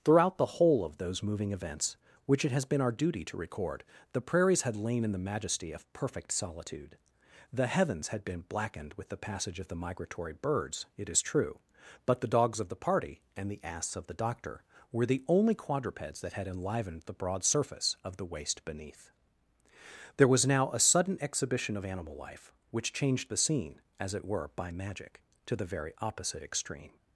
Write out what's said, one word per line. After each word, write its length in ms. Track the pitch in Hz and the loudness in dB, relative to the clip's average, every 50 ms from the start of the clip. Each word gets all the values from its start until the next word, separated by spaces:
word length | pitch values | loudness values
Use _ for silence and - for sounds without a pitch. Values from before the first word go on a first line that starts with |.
| _ | _
Throughout 340 | - 156 170 170 185 185 | 10 10 10 10 6 4
the 200 | - 135 - - | 2 0 0 6
whole 260 | - 175 170 151 113 90 | 6 8 8 8 6 2
of 140 | 78 78 | -2 -4
those 240 | - 92 87 92 - | -4 -4 -2 -2 -2
moving 300 | - 101 104 101 107 101 | -2 -2 0 0 0 -2
events, 440 | 101 92 90 80 76 78 - - - _ _ _ - _ _ | -2 -4 -4 -6 -4 -2 -2 -4 -4 _ _ _ -20 _ _
which 180 | - 139 135 - | 2 4 4 4
it 80 | 147 | 0
has 140 | 123 143 131 | 0 -2 -2
been 160 | - - 139 | 0 0 2
our 100 | 131 123 | 2 0
duty 320 | 113 104 147 175 165 98 80 | 0 2 0 0 0 -2 -6
to 120 | - - | -8 -8
record, 460 | 90 85 - - - 92 80 69 - - _ - - - _ - | -8 -8 -8 -4 -4 -4 -4 -4 -8 -12 _ -20 -20 -20 _ -4
the 80 | 127 | -4
prairies 420 | - - - 175 180 190 185 - - | -2 2 4 4 6 6 4 4 2
had 120 | 123 107 | -2 -2
lain 280 | 104 104 117 120 120 113 | -2 -2 0 0 0 0
in 80 | 107 | 0
the 80 | 98 92 | 0 -2
majesty 520 | 92 98 104 107 107 - - - - 80 | -2 -4 -4 -4 -2 -4 -4 -4 -4 -8
of 200 | 76 80 - _ _ | -10 -10 -14 _ _
perfect 380 | - 143 131 - - - - | -6 -6 -4 -4 -8 -6 -4
solitude. 680 | - - 107 87 82 85 80 - - 73 71 78 - _ _ _ _ _ _ _ - - - _ - | -2 -2 -2 -4 -8 -10 -10 -10 -10 -10 -12 -14 -20 _ _ _ _ _ _ _ -20 -20 -18 _ -2
The 140 | 123 127 | 0 0
heavens 400 | 120 - 175 190 156 101 78 73 | 2 4 2 4 2 2 -4 -4
had 180 | - - 104 - | -6 -6 -6 -6
been 160 | 98 90 87 | -6 -6 -6
blackened 540 | 87 _ 101 104 107 107 - 80 76 76 - | -8 _ -4 -2 -2 -4 -6 -10 -12 -12 -12
with 140 | - - _ | -14 -10 _
the 140 | 101 - - | -10 -8 -8
passage 360 | 107 107 98 - 101 85 95 | -8 -6 -4 -6 -6 -6 -8
of 80 | 92 | -8
the 80 | - 87 | -8 -8
migratory 580 | 85 85 87 90 - 85 - - - 82 80 78 | -6 -6 -6 -6 -8 -10 -10 -8 -8 -8 -8 -8
birds, 540 | - - 139 151 113 73 65 - - - _ _ | -4 -2 0 0 0 -2 -4 -8 -10 -10 _ _
it 100 | - 104 | -10 -10
is 140 | - 85 - | 0 0 0
true, 380 | - - - 151 113 - - - _ _ _ - - - - - _ | 0 2 2 2 2 0 -4 -12 _ _ _ -20 -20 -20 -20 -4 _
but 120 | - 123 - | 2 2 2
the 80 | - 113 | 2 4
dogs 300 | 113 117 120 120 104 104 | 4 4 4 4 2 -4
of 100 | 107 85 | -4 -6
the 60 | - | -6
party, 460 | - - 170 196 175 - 73 67 _ _ _ _ | -2 0 2 2 2 0 -4 -12 _ _ _ _
and 160 | - 98 101 | -6 -6 -6
the 120 | 104 - - | -6 -6 -8
ass 320 | - 85 82 - - - | -8 -6 -6 -6 -6 -6
of 120 | 92 85 | -8 -8
the 80 | - 87 | -8 -6
doctor, 480 | - 113 113 120 - - - - - _ _ _ - - _ | -2 -2 -2 -2 -4 -8 -12 -12 -12 _ _ _ -20 -16 _
were 140 | - 113 123 | 0 0 2
the 180 | 117 131 131 - | 2 2 0 4
only 260 | - 170 190 214 226 214 | 4 6 6 6 4 2
quadrupeds 680 | - - - 143 139 127 98 - - 80 73 - - | 0 0 -2 -2 -2 -2 -4 -6 -6 -10 -10 -8 -8
that 120 | - 87 - | -10 -6 -6
had 140 | 104 95 | -4 -4
enlivened 560 | 95 92 92 90 95 110 117 107 92 80 82 - | -4 -4 -4 -4 -2 -2 -2 -2 -4 -8 -10 -10
the 100 | - 92 | -12 -8
broad 300 | _ 95 90 92 98 - | _ -2 -2 -2 2 2
surface 520 | - - 147 139 - - - - - - _ - | 2 4 2 0 0 -4 -2 -2 -2 -2 _ -8
of 140 | 95 95 | -10 -8
the 80 | 95 98 | -8 -8
waste 400 | 82 85 73 71 - - - _ | -8 -6 -6 -4 -4 -6 -4 _
beneath. 460 | - - 76 76 73 - - - - _ _ _ _ _ _ _ _ _ _ _ _ _ - - - - - - - _ | -10 -8 -8 -10 -14 -16 -18 -20 -20 _ _ _ _ _ _ _ _ _ _ _ _ _ -20 -20 -20 -18 -18 -18 -16 _
There 100 | - 139 | 6 6
was 200 | 123 131 123 - | 8 8 6 6
now 240 | 131 139 135 131 - | 4 4 4 2 0
a 80 | 120 113 | 2 4
sudden 400 | - - - 175 180 190 190 - | 4 6 6 6 4 2 -2 -4
exhibition 560 | 147 139 - - 147 123 127 123 - - 107 | -6 -6 -2 -4 -2 0 0 -2 -2 -4 -4
of 80 | 101 95 | -4 -4
animal 300 | 98 95 90 80 76 73 | -6 -6 -6 -8 -10 -12
life, 360 | 65 67 69 71 - - - _ _ _ _ | -12 -12 -14 -14 -16 -20 -20 _ _ _ _
which 220 | - 117 110 - - | -6 -4 -4 -4 -2
changed 360 | - 147 139 131 120 - _ | 0 2 2 2 0 -2 _
the 80 | 107 | 0
scene, 440 | - - - 160 131 85 71 71 - _ _ _ - | 0 2 2 2 0 -2 -6 -12 -18 _ _ _ -6
as 160 | 95 95 101 | -4 -4 -4
it 100 | 95 - | -4 -4
were, 240 | 92 104 90 73 76 _ | -2 -2 -2 -4 -4 _
by 160 | - 90 87 | -6 -6 -6
magic, 500 | 85 87 95 104 98 - - - _ - _ _ _ _ _ | -6 -6 -6 -8 -8 -10 -12 -16 _ -20 _ _ _ _ _
to 100 | - 127 | -6 -4
the 100 | 98 101 | -4 -2
very 280 | 85 92 80 76 80 - - | -4 -4 -4 -4 -6 -8 -6
opposite 420 | 110 110 - - - - - 80 | -6 -6 -6 -4 -6 -6 -6 -6
extreme. 520 | - - - - - - 80 71 76 - - _ _ _ _ | -10 -6 -6 -6 -6 -6 -10 -12 -12 -18 -20 _ _ _ _